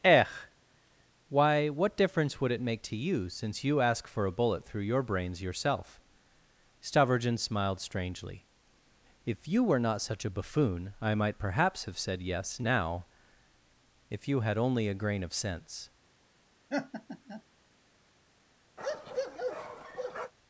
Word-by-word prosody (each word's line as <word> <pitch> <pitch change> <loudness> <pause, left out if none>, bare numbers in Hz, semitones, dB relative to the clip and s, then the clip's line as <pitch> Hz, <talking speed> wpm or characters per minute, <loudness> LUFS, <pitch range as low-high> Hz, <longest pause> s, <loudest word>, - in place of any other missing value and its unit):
Ech! - - +10 1.0
Why, 150 +1 +6
what 185 +8 +1
difference 165 -9 +2
would 130 -2 +2
it 120 -1 -1
make 115 -3 -2
to 110 - -5
you 120 - -1
since 105 +6 -6
you 145 +1 +4
ask 120 -1 +2
for 105 - -2
a 95 - 0
bullet 120 +6 +1
through 105 -2 -5
your 130 +4 +3
brains 90 -6 -3
yourself?" 90 -1 -2 0.8
Stavrogin 125 -4 +4
smiled 100 -4 -1
strangely. 90 -2 -7 0.8
"If 115 -4 -4
you 215 +11 +3
were 140 - +4
not 110 -3 +1
such 110 - -3
a 105 - -2
buffoon 100 -2 -1
I 110 -1 +2
might 105 0 0
perhaps 160 - +1
have 90 -5 -10
said 95 -2 -2
yes 90 -1 -4
now... 85 +2 +1 1.0
If 105 - -9
you 140 -1 +2
had 110 -2 0
only 115 -2 +2
a 100 - -1
grain 100 0 -2
of 85 - -7
sense..." - - -4
110 Hz, 130 wpm, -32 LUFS, 95-135 Hz, 1.0 s, Ech